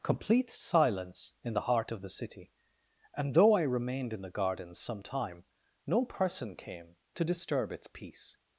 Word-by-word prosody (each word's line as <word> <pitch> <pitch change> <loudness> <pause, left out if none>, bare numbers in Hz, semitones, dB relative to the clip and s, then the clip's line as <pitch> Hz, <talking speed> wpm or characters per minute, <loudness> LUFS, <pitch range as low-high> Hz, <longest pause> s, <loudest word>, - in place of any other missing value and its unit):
Complete 245 +3 +1
silence 105 - +2
in 120 - -5
the 105 +2 -2
heart 115 -2 +1
of 110 -4 -6
the 95 - -9
city, - - -5 0.6
and 140 -2 -4
though 215 +2 +9
I 205 - +4
remained 125 -3 -2
in 100 -3 -8
the 95 - -10
garden 95 -2 -3
some 100 +2 -1
time 100 -9 -5 0.4
no 225 - +2
person 175 - 0
came 85 0 -13 0.2
to 170 - 0
disturb 170 -5 +1
its - - -8
peace. - - -6
120 Hz, 170 wpm, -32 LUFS, -, 0.6 s, though